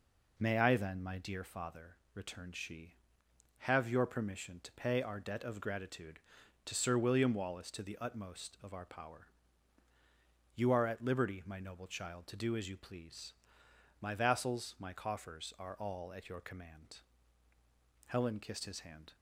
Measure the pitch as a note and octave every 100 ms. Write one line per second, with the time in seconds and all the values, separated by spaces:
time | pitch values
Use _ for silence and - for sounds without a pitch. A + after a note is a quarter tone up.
0 | _ _ _ _ A2 A2+ A#2 B2 G2 F#2+
1 | F#2 F#2 F2+ F#2+ F#2 F#2 E2+ E2+ E2+ -
2 | _ G2+ - - F2 E2+ - D#2+ E2+ _
3 | _ _ _ _ _ _ - C3 A#2 B2
4 | A#2+ B2+ G#2 F#2+ - F2 - - B2 B2
5 | A#2 G#2 G2 G#2 A#2+ G#2 G#2 G2 F#2+ -
6 | E2 D#2+ _ - - _ - - - B2
7 | A#2+ C3 C3 G#2 F#2 F2+ F2 - G2 G#2
8 | A#2+ A#2 F#2+ F2 - - G2+ F#2+ F2+ -
9 | D#2+ D#2+ - _ _ _ _ _ _ _
10 | _ _ _ _ _ - B2 B2 A#2 A2+
11 | A#2+ C3 A2+ F#2+ F2+ F#2+ F#2+ F2+ F#2 -
12 | F2+ F2 F2 G2 A2+ A2+ F#2+ F#2+ - F#2
13 | E2 - - _ _ - - - - _
14 | G2+ G#2 A#2+ B2 B2+ A#2+ - - F#2 F2+
15 | G#2+ G#2 - D#2+ - - F#2 F#2 G#2 F2+
16 | F2 F#2 - F2+ - F#2 E2 D#2+ D#2 -
17 | _ _ _ _ _ _ _ _ _ _
18 | - B2 B2 G#2+ - G#2 - F#2 F2 D#2
19 | D#2 -